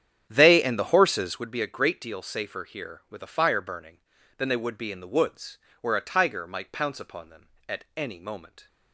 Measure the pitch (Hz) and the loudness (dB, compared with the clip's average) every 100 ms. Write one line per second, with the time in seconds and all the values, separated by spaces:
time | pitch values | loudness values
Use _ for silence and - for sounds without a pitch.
0 | _ _ _ 110 156 170 127 110 95 180 | _ _ _ 8 10 10 4 -2 4 6
1 | 190 - 90 - 113 120 104 - 139 - | 6 2 -4 -6 -8 -6 -6 -2 -2 -2
2 | 120 98 - 113 104 95 87 104 85 82 | -8 -8 -8 -8 -8 -10 -12 -12 -14 -14
3 | _ 104 92 - 160 107 95 87 80 82 | _ -16 -8 0 0 0 -4 -12 -14 _
4 | _ _ _ _ 131 123 117 107 110 92 | _ _ _ _ -2 -2 -4 -6 -10 -10
5 | 92 131 139 - - - _ _ 120 104 | -4 0 0 -4 -16 -16 _ _ -2 -2
6 | - 185 170 104 85 95 98 - 147 - | 0 0 0 -2 -8 -10 -10 -6 -6 -6
7 | 98 90 80 80 _ _ - 101 - - | -14 -14 -16 -20 _ _ -12 -12 -10 -10
8 | 139 113 98 101 80 - - _ _ | -8 -8 -10 -12 -14 -20 -20 _ _